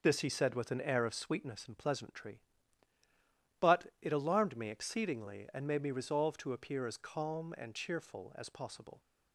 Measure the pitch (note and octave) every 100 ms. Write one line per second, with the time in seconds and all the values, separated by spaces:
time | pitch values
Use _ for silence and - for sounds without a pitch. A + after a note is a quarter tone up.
0 | D#3+ C#3+ C#3+ - C3+ B2 A#2 C3 D3 B2+
1 | A2+ - - D#3 C3+ G#2 - G#2+ D3 C3+
2 | A#2 - G#2+ - _ _ _ _ _ _
3 | _ _ _ _ _ _ F3 F3 - _
4 | E3 D3 D3 G3+ G#3 A#2 G#2+ G#2+ - A3+
5 | G#3+ A#2+ G2+ G2+ G2+ C3+ C#3+ D3 C#3+ C3
6 | A#2+ D3 D#3 D3 C#3 B2 - C#3 A#2+ -
7 | - D#3+ D#3 D#3+ E3 - A#2 G#2+ - E3+
8 | - G2 F#2 - A#2+ - A#2 - A2 -
9 | _ _ _